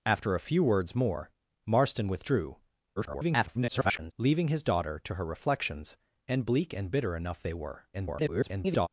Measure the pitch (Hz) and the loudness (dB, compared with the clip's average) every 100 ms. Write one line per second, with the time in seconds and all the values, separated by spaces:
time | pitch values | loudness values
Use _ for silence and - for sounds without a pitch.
0 | 107 104 107 90 - 170 151 98 87 123 | 2 2 2 -2 2 2 4 2 2 0
1 | 123 80 - _ _ _ - 113 135 - | 0 -2 -8 _ _ _ 0 2 4 0
2 | 101 92 - 123 73 - _ _ _ - | -2 -2 0 0 0 -10 _ _ _ -6
3 | - - 160 135 113 120 120 - 101 - | -4 -2 2 2 2 0 0 2 0 0
4 | 80 - 123 151 165 156 - 87 80 78 | -8 0 2 2 2 0 2 0 0 -6
5 | - 90 82 80 - 139 - 76 76 - | -6 -4 -4 -2 -2 0 -2 -6 -10 -12
6 | _ _ - 131 120 127 180 - 92 131 | _ _ -4 -2 2 0 0 -4 -2 0
7 | 110 85 87 87 87 85 73 - _ 98 | 0 -2 -4 -4 -6 -4 -6 -10 _ -6
8 | 95 - 147 95 - 95 190 160 87 | -4 -2 0 0 0 0 0 2 2